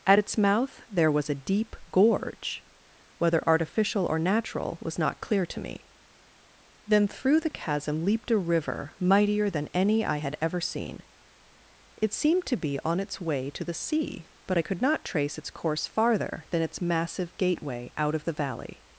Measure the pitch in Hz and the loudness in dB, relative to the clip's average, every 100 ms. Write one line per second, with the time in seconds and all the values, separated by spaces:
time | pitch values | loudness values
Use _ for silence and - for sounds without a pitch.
0 | - 202 202 - 202 208 262 - - 190 | 6 4 4 0 2 2 -2 -6 -4 2
1 | 160 147 147 143 156 196 220 - - 180 | 4 4 0 -4 0 -2 -2 -10 -2 4
2 | 220 202 - - - - - - - - | 4 4 -2 -8 -10 -10 -14 -20 -20 -20
3 | - - 170 165 - 160 160 - 208 208 | -20 -2 2 2 2 2 2 0 0 0
4 | 180 160 170 214 - - - 170 170 - | 0 0 2 0 -2 -4 -4 -4 -6 -2
5 | 151 - - 202 180 - 69 53 - - | -2 -2 -2 -2 -2 -6 -8 -10 -16 -20
6 | - - - _ _ _ - - - 208 | -20 -20 -20 _ _ _ -20 -20 2 2
7 | 208 - 254 311 320 - - 147 - 156 | 2 0 2 2 2 -6 -2 -2 0 0
8 | 170 220 - 220 170 170 156 - 151 - | 0 0 2 0 2 0 0 -4 -6 0
9 | 180 196 208 208 208 165 151 180 196 220 | 4 6 4 2 0 -2 -2 0 2 2
10 | - 147 147 147 165 175 - 135 80 - | 0 -2 -4 -2 -2 -2 -4 -6 -8 -10
11 | - - - - - - - - - - | -16 -20 -20 -20 -20 -20 -20 -20 -20 -4
12 | 214 - 302 359 - 202 151 139 - 175 | -2 2 2 2 2 -2 0 -2 0 -2
13 | 196 - 165 143 131 - 170 165 - 311 | -2 -6 -2 -2 -2 -6 -6 -6 -2 -2
14 | - - - - - 175 - 175 262 311 | -2 -6 -14 -18 -2 -2 0 0 0 0
15 | - 160 143 - - - 165 151 - - | -2 -2 -2 -4 -12 -4 -2 -2 -2 0
16 | 233 214 127 - - 165 165 - 175 165 | 2 2 -2 -6 -4 -2 -2 -2 -2 0
17 | 165 - 170 - 180 180 143 120 123 - | -2 -4 -6 -2 0 0 -4 -6 -8 -4
18 | 151 151 170 151 139 110 - - - | -2 0 -4 -2 -4 -4 -10 -14 -20